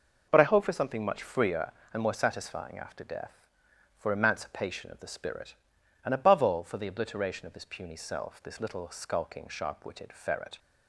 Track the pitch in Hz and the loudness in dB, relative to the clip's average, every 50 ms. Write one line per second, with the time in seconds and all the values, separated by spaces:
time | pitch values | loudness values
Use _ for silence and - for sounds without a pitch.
0 | _ _ _ _ _ _ - 156 147 147 214 208 202 - 175 - 147 131 - 113 | _ _ _ _ _ _ 8 8 10 10 6 4 4 2 -2 -2 -2 -2 -2 -4
1 | 107 104 - - - - - 131 120 95 85 80 - - _ _ - - - 113 | -2 -2 -4 -4 -10 -4 2 2 2 4 2 0 -4 -6 _ _ -20 -6 -4 0
2 | 110 110 107 - - 117 - - - - - 85 - - 92 95 - - - - | 0 0 2 2 2 2 2 -2 -10 -8 -8 -10 -10 -8 -12 -12 -12 -14 -14 -16
3 | - - - - - - - _ _ _ _ _ _ _ _ _ _ _ _ _ | -10 -8 -8 -8 -8 -10 -14 _ _ _ _ _ _ _ _ _ _ _ _ _
4 | - 110 101 101 107 110 98 - - - - - 107 92 - - - - - - | -2 0 2 6 4 4 4 2 -6 -12 -6 -6 -6 -4 -4 -8 -10 -12 -16 -14
5 | - - - - - - - - - - - _ _ _ _ _ _ _ _ _ | -14 -14 -14 -8 -6 -6 -6 -6 -12 -14 -18 _ _ _ _ _ _ _ _ _
6 | _ 117 131 131 - 190 196 160 131 101 87 85 87 - - 101 107 98 92 117 | _ -2 -2 4 8 8 8 8 6 4 4 2 -4 -8 -8 -6 -6 -6 -4 -4
7 | 110 - - 101 101 95 90 - - 85 - 95 - _ - - 98 85 80 - | -6 -4 -2 -2 -2 -2 -4 -8 -12 -14 -14 -14 -16 _ -12 -12 -12 -12 -12 -12
8 | - - 95 71 50 - - - - - - - 113 104 - 95 87 85 - - | -10 -6 -6 -6 -6 -8 -12 -14 -16 -14 -8 -6 -8 -6 -6 -8 -10 -10 -12 -14
9 | - - - 87 82 - - - - - - - 87 76 71 _ - - - - | -8 -2 -2 -2 -2 -4 -10 -14 -12 -12 -8 -6 -6 -6 -6 _ -14 -14 -14 -14
10 | - - - - - - 73 - - - - - _ _ _ _ _ | -16 -16 -18 -8 -4 -4 -4 -4 -4 -14 -16 -20 _ _ _ _ _